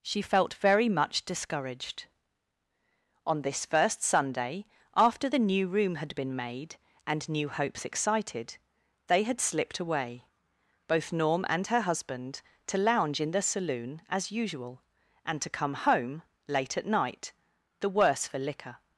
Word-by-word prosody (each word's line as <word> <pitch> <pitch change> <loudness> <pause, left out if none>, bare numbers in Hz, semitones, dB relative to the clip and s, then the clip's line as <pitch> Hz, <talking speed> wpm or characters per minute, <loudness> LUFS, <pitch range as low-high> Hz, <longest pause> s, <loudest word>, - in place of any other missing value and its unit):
She 205 - -2
felt 195 -2 +3
very 205 +4 +5
much 205 - +1
discouraged. 140 -8 -5 1.2
On 155 -2 0
this 140 0 -2
first 160 +8 +3
Sunday, 135 +8 +1 0.3
after 240 +4 +5
the 285 +1 +2
new 195 -4 +3
room 195 -1 +1
had 155 -1 -7
been 130 -2 -4
made, 125 +5 -7 0.3
and 150 +1 -2
new 150 -2 -2
hopes 140 -1 -4
excited, 210 - -1 0.5
they 180 +3 +5
had 250 +2 -2
slipped 160 +3 0
away, 135 -8 -3 0.6
both 160 -1 +1
Norm 165 +2 +2
and 175 +5 +1
her 240 +1 +3
husband, 135 - -4 0.3
to 195 - -1
lounge 195 - +3
in 155 0 -1
the 200 +3 +1
saloon 155 - -2
as 190 0 -2
usual, 150 - -5 0.4
and 160 -3 -3
to - - -2
come 145 -1 -2
home, 140 +2 +1 0.2
late 135 -2 -1
at - - -2
night, 210 +2 -1 0.5
the 200 - +1
worse 200 -8 +4
for 140 - -6
liquor. 135 -3 -7
160 Hz, 150 wpm, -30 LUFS, 140-195 Hz, 1.2 s, very